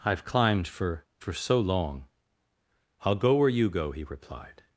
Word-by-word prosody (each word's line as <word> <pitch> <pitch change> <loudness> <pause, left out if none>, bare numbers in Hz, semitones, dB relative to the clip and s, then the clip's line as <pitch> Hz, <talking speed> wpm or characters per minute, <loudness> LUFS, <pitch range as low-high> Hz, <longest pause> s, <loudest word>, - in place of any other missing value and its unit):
"I've - - -1
climbed 110 -8 +2
for 85 -1 -6
for - - -8
so 125 0 +1
long." 85 - -2 0.9
"I'll 100 +1 +1
go 125 +7 +4
where 140 -1 +5
you 120 -3 +2
go," 80 -5 -3
he 80 +2 -10
replied. - - -15
95 Hz, 165 wpm, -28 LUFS, 85-120 Hz, 0.9 s, where